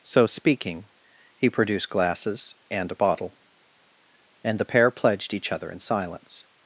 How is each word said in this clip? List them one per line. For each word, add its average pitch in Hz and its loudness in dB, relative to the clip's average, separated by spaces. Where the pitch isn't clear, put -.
So 123 4
speaking, 101 -2
he 127 2
produced 107 0
glasses 95 -2
and 92 -4
a 90 -8
bottle: 92 0
and 110 -2
the 104 0
pair 123 4
pledged 104 0
each - -4
other 85 -6
in 90 -14
silence. 90 -6